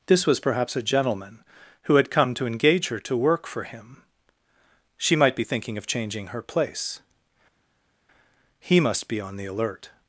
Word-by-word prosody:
This 185 0 +5
was - - +3
perhaps 125 -2 -1
a 130 - -1
gentleman 115 -4 -1 0.4
who - - +4
had 140 - +5
come 140 -5 +3
to 130 - -3
engage 150 +10 +3
her 115 -2 -5
to 130 +5 -3
work 165 +7 +2
for - - -7
him. 115 +4 -16 1.0
She 170 - +3
might 140 -4 +5
be 115 - -1
thinking 115 -1 -5
of - - -11
changing 110 -4 -4
her - - -8
place. - - -3 1.6
He 180 0 +4
must 155 - 0
be 110 -2 -4
on 100 -1 -10
the 100 0 -9
alert. 100 0 -5
120 Hz, 175 wpm, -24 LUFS, 110-140 Hz, 1.6 s, This